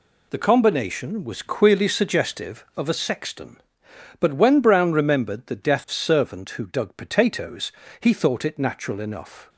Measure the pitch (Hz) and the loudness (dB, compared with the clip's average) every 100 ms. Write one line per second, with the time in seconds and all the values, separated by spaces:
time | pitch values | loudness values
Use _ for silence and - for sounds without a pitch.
0 | _ _ _ 123 - 247 220 151 98 - | _ _ _ -4 2 4 4 2 -4 -8
1 | 127 214 123 95 - - 208 196 202 - | -8 -8 -8 -10 -10 4 4 6 0 0
2 | 190 165 - - 85 113 _ - 147 165 | 0 0 -2 -6 -12 -12 _ -8 -4 -4
3 | - 202 - - - - _ _ _ - | -6 -8 -10 -14 -18 -20 _ _ _ -20
4 | - - 165 139 226 294 233 190 175 156 | -20 -2 -2 4 4 6 6 4 4 2
5 | 147 143 107 107 - 151 - 139 - - | 2 0 0 -8 -8 -4 0 -2 -2 -8
6 | - 156 120 92 95 - 101 131 104 - | 0 2 0 -6 -12 -10 -6 -6 -6 -10
7 | - - 240 - 80 - - _ - - | -2 2 2 -2 -10 -10 -14 _ -20 -2
8 | 240 - 147 123 151 143 131 - - 101 | 0 2 0 0 -6 -4 -6 -4 -8 -8
9 | 107 98 - - - | -8 -10 -14 -20 -20